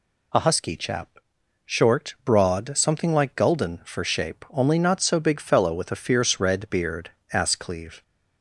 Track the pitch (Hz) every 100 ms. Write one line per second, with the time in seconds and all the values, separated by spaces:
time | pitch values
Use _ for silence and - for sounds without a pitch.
0 | _ _ _ 151 160 - - 82 - 92
1 | 82 _ _ _ _ _ - - 120 131
2 | - - - 107 92 92 123 139 - 156
3 | 170 156 139 - 113 165 87 85 - -
4 | 87 - 82 - - 135 131 165 175 185
5 | - 170 160 147 - 135 87 85 90 98
6 | - 123 123 - 92 95 - 95 85 82
7 | 85 _ _ 104 85 - - 85 80 -
8 | _ _ _ _